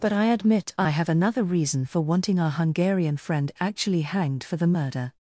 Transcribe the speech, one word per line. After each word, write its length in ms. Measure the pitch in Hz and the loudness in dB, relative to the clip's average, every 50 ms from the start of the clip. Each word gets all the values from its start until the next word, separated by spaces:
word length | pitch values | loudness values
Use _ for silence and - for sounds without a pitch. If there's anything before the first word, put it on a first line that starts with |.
But 100 | - 214 | 0 0
I 220 | 208 202 214 226 233 | 0 2 2 2 2
admit 400 | 208 208 220 220 202 - - - - | 2 2 2 2 2 0 -4 -2 0
I 100 | 165 160 | 0 2
have 200 | 147 160 170 170 | 2 0 0 2
another 340 | 160 165 185 220 226 262 214 | 2 2 2 2 0 0 -2
reason 420 | 175 180 175 156 143 - 131 131 | 0 0 0 0 0 -2 -4 -4
for 160 | - - 170 | -2 -2 -2
wanting 380 | 156 151 170 185 185 - 190 175 | 0 2 0 0 2 0 0 2
our 100 | 165 156 | 2 0
Hungarian 680 | 139 160 165 160 151 - 175 190 196 190 170 151 147 | 0 0 0 0 2 2 0 2 2 0 0 0 -2
friend 340 | 143 - - 165 147 143 143 - - | -4 -4 -2 -2 0 -2 -2 -4 -4
actually 420 | 180 196 208 - - 208 185 170 | -4 -4 -4 -4 -2 0 0 0
hanged 420 | 151 147 - 202 175 139 135 131 - | -2 -2 -2 -2 -2 -2 -2 -4 -6
for 140 | - 180 | -8 -4
the 80 | 156 175 | 0 2
murder." 480 | 170 175 170 143 131 127 131 123 127 _ _ _ _ _ | 2 2 0 -2 -4 -4 -6 -6 -6 _ _ _ _ _